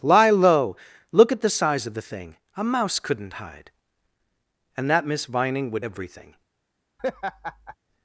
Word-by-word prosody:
"Lie 215 +9 +7
low! 180 -7 +4 0.3
Look 230 +3 +7
at 250 -4 -3
the 215 - +1
size 150 - 0
of 115 - -10
the 110 - -8
thing! 90 -7 -14 0.2
A 205 - -5
mouse 230 -5 -1
couldn't 105 -10 -7
hide! - - -15 1.1
And 130 +2 -5
that 165 0 +3
Miss 150 0 -4
Vining 130 +2 -3
would 110 +1 -6
everything. 95 -6 -13
145 Hz, 140 wpm, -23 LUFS, 115-190 Hz, 1.1 s, Lie